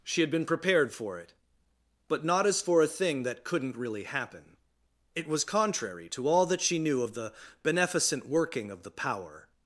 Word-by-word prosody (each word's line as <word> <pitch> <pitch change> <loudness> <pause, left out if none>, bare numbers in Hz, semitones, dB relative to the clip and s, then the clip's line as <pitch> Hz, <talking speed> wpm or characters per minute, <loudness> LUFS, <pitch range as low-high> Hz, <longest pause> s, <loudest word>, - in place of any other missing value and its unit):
She 170 - +1
had 160 - +1
been 165 -1 0
prepared 170 +3 +3
for 110 -6 -8
it, 85 0 -19 0.7
but - - -2
not 180 +4 +3
as 195 -1 +4
for 175 -4 +5
a 155 - +5
thing 160 -4 -1
that 125 -1 -5
couldn't 130 -8 -3
really 110 -4 -6
happen. - - -7 0.6
It 165 -2 -4
was 155 -1 +1
contrary 195 - -1
to 130 +10 -5
all 175 +4 +6
that 185 0 0
she 175 -2 +3
knew 145 -6 +1
of 120 - -3
the 110 -2 -8 0.3
beneficent 165 -5 +2
working 145 -8 -1
of 95 -3 -14
the - - -14
Power. - - -6
155 Hz, 195 wpm, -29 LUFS, 120-175 Hz, 0.7 s, all